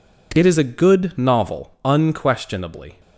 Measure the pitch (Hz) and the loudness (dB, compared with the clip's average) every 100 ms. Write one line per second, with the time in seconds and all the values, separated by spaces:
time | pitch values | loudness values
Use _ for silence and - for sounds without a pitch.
0 | _ _ _ 156 180 160 131 120 180 196 | _ _ _ 2 4 2 -2 2 4 4
1 | 180 - 127 120 90 78 - _ 131 147 | 0 -4 0 0 0 -6 -12 _ 0 2
2 | 160 156 139 123 - 98 87 82 78 - | 0 0 -2 -2 -6 -8 -8 -14 -20 -20
3 | _ | _